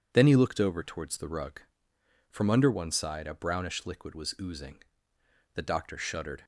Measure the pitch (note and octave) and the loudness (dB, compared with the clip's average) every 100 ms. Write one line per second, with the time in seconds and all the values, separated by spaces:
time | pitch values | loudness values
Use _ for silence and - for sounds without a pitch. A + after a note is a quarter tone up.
0 | _ B2 C#3+ C3+ B2+ - G2+ E2 - - | _ 6 8 8 6 2 0 -2 -8 -10
1 | D#2 - D#2+ D#2+ C#2+ - _ _ _ _ | -10 -8 -6 -6 -8 -12 _ _ _ _
2 | _ _ _ - G#2 A#2 C#3 F#2+ E2 - | _ _ _ -2 2 4 4 2 -4 -4
3 | D#2+ D#2 D2+ D2+ F2 F2+ F2+ - - E2 | -6 -8 -10 -6 -4 -4 -4 -8 -10 -10
4 | D#2+ D#2+ D2+ - F#2 E2 B1+ - _ _ | -12 -10 -10 -8 -10 -10 -14 -18 _ _
5 | _ _ _ _ _ - E2 D#2+ - - | _ _ _ _ _ -10 -4 -4 -6 -10
6 | - E2+ D2 C#2 | -8 -8 -8 -12